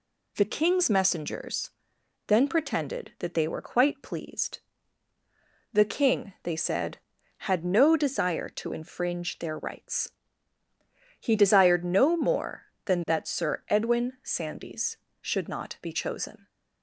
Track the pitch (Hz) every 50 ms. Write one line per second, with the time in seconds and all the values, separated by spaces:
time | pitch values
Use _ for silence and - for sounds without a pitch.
0 | _ _ _ _ _ _ _ - 202 214 - - 311 349 370 370 349 - 202 196
1 | 185 - - 160 151 - - - - - - - - - _ _ _ _ _ _
2 | _ _ _ _ _ - 202 226 277 277 - 330 320 - 220 170 156 139 - -
3 | - - _ _ - 175 _ 165 156 160 160 - - - - 240 269 294 - _
4 | - - 180 156 - - - - - - - - _ _ _ _ _ _ _ _
5 | _ _ _ _ _ _ _ _ _ _ _ _ _ _ - 208 214 214 - -
6 | 285 269 180 147 - 196 - _ _ 185 160 160 - - 165 170 170 170 156 _
7 | _ _ _ _ _ _ _ _ - - 185 170 160 175 180 214 269 320 320 302
8 | 302 269 277 - 180 180 170 143 - - _ - - - - 160 165 - - -
9 | 175 175 175 175 175 - - _ - 160 156 156 - - - - _ - - -
10 | - - _ _ _ _ _ _ _ _ _ _ _ _ _ _ _ _ _ _
11 | _ _ _ _ - - 220 214 208 190 226 196 185 180 175 170 175 175 175 196
12 | 254 320 339 339 277 180 160 - - - - - _ _ _ _ _ - 185 175
13 | 165 - 165 160 - - - - - 151 - - _ - 202 214 214 233 233 233
14 | 240 254 262 _ _ - - - 165 151 - - - - - 220 - - - _
15 | _ _ _ _ - - - - 151 196 156 120 107 - - _ - 170 156 -
16 | - - - - - - - - _ _ _ _ _ _ _ _